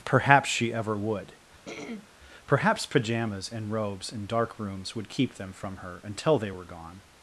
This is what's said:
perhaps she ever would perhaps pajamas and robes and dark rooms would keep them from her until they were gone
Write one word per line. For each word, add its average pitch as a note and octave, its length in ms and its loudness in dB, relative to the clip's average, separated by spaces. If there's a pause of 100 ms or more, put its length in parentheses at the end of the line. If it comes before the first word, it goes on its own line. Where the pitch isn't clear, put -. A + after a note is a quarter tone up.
perhaps C3+ 440 8
she A2+ 240 0
ever G#2+ 240 -2
would G2+ 360 -2 (1120)
perhaps F3+ 400 2
pajamas A2+ 640 0
and A2 200 -6
robes G#2 400 -4
and G#2 160 -8
dark A2+ 320 0
rooms G2 360 -8
would A2 140 -8
keep - 260 0
them F#2+ 160 -10
from F#2+ 260 -10
her F2 260 -12
until C3+ 340 2
they G2+ 140 -2
were F2+ 160 -10
gone E2+ 380 -14 (200)